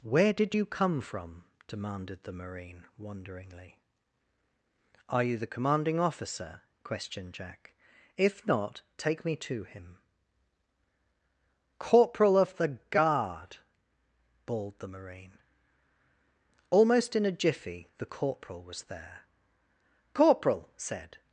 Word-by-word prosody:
"Where 155 - +4
did 215 0 0
you 210 -1 +1
come 185 -7 -1
from?" 85 -6 -12 0.2
demanded 100 -3 -10
the - - -11
marine, 90 -1 -14
wonderingly. 95 -3 -16 1.3
"Are 125 -1 +1
you 120 -1 -2
the 115 0 -8
commanding 150 +6 0
officer?" 175 -3 -4 0.2
questioned 90 -3 -9
Jack. - - -15 0.4
"If 200 +1 0
not, 105 0 -1 0.2
take 155 +2 -3
me 160 -1 -1
to 125 -8 -8
him." 90 +1 -20 1.8
"Corporal 220 -4 +6
of 185 -1 +3
the 160 -9 -2
guard!" 95 - +1 0.9
bawled 100 -4 -7
the - - -11
marine. 95 0 -17 1.3
Almost 235 +5 +5
in 220 -2 +1
a 200 - +2
jiffy 90 - -3
the - - -8
corporal 85 - -7
was 90 -1 -11
there. - - -16 0.9
"Corporal," - - +4
said - - -9
115 Hz, 110 wpm, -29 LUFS, -, 1.8 s, Corporal